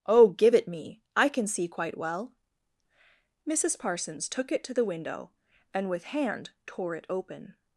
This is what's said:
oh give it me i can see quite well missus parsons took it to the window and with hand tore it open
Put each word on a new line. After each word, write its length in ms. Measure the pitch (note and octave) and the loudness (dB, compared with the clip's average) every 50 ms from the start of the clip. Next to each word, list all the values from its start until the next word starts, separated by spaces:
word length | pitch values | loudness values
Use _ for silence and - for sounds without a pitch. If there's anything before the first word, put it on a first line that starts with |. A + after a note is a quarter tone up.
| _ | _
oh 220 | - G#3+ A#3+ A#3 G3+ | 6 10 10 10 8
give 260 | E3 - G#3 A#3 A#3+ | 8 6 6 6 6
it 140 | G#3 - | 6 2
me 340 | - E3+ - - - - _ _ _ _ | 0 -10 -10 -12 -14 -16 _ _ _ _
i 140 | G#3 B3 C#4+ | 2 2 2
can 180 | C#4 C4 G#3+ | 2 -2 -4
see 220 | G3+ - - F3 | -4 -2 -4 -4
quite 300 | E3+ - - E3 E3 - - | -4 -4 -6 -6 -6 -6 -6
well 360 | E3 D#3+ E3+ F#3 A#3 C4 _ _ _ _ _ _ _ _ _ _ _ _ _ _ _ _ _ _ _ _ _ _ _ | -6 -6 -6 -6 -8 -10 _ _ _ _ _ _ _ _ _ _ _ _ _ _ _ _ _ _ _ _ _ _ _
missus 320 | D4+ D#4 D4+ - E4+ - | -4 -2 -2 -2 -2 -4
parsons 520 | - - G#3 F3 F3 - - D#3+ F3+ - - | -4 -4 -4 -4 -4 -6 -10 -10 -10 -10 -8
took 240 | - B3+ C4 - | -6 -6 -4 -4
it 100 | D#4+ - - | -4 -6 -4
to 100 | - B3 | -4 -2
the 100 | B3+ A#3+ | -2 0
window 480 | G3 F3 E3 D#3 - - - - - _ _ _ _ _ _ _ _ - | 0 -2 -6 -8 -8 -10 -10 -12 -16 _ _ _ _ _ _ _ _ -6
and 160 | G3 G3 F#3+ | -4 -2 -2
with 240 | F3+ F3 - - - | -4 -6 -6 -6 -4
hand 380 | D4 C#4+ A3 D3+ - D#3+ - _ _ _ | -4 -2 -2 -4 -8 -12 -16 _ _ _
tore 280 | - - - F#3 F3 E3+ | -16 -10 -8 -6 -6 -6
it 140 | D#3 - - | -8 -8 -6
open 460 | F#3 F#3 F#3 - D3+ C#3+ C3+ - - _ _ _ _ | -6 -6 -6 -8 -16 -16 -16 -20 -20 _ _ _ _